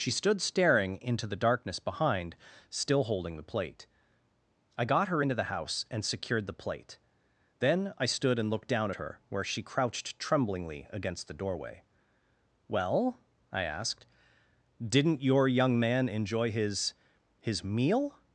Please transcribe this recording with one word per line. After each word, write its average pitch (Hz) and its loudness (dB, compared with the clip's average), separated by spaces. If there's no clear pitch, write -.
She - -2
stood 190 2
staring 113 4
into 120 -2
the 101 -4
darkness 117 2
behind, 98 -2
still 139 0
holding 90 -2
the 76 -10
plate. 82 -6
I 120 0
got 151 2
her 165 2
into 139 2
the 101 -2
house 82 -6
and 110 -4
secured 113 -2
the 95 -12
plate; - -8
then 180 0
I 131 -2
stood 123 2
and 107 0
looked 107 -4
down 110 2
at 92 -4
her - -10
where 98 -2
she - -4
crouched - -4
tremblingly 92 0
against 90 -6
the 80 -12
doorway. 78 -6
"Well," 120 0
I 98 -2
asked, 85 -6
"didn't 143 2
your 135 6
young 127 4
man 120 2
enjoy 110 0
his 104 -2
his 107 -4
meal?" 151 0